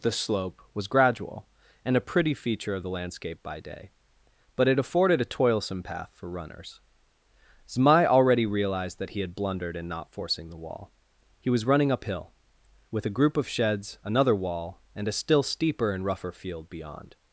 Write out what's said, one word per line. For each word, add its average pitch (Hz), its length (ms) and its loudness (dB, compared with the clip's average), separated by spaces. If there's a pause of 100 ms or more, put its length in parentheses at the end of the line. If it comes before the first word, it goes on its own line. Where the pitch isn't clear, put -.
The 117 100 2
slope 95 520 -2 (100)
was 101 140 -4
gradual 127 580 2 (400)
and 127 100 2
a 123 60 4
pretty 160 320 0
feature 107 420 -4
of 95 80 -4
the 92 60 -6
landscape 90 540 -6
by 78 160 -10
day; - 320 -14 (640)
but 131 120 4
it 131 120 4
afforded 175 420 4
a 120 100 -2
toilsome 107 520 2
path 85 320 -10
for - 120 -14
runners. 87 520 -10 (920)
Zmai 151 380 6
already 127 400 6
realized 98 500 -2
that 95 140 -8
he 101 80 -4
had 90 160 -4
blundered 92 420 -4
in 85 100 -8
not 85 220 -8
forcing 82 400 -8
the 85 80 -14
wall; 82 340 -12 (480)
he 127 120 -2
was 117 160 2
running 143 240 4
uphill, 95 420 -4 (600)
with 110 120 -2
a 101 120 -2
group 147 180 4
of 143 140 -2
sheds, 107 560 -2
another 120 320 4
wall, 87 440 -6 (140)
and 104 140 -4
a 110 100 -4
still 147 240 4
steeper 135 480 -2
and 95 140 -4
rougher 90 260 -4
field 85 380 -10
beyond. 78 480 -12 (160)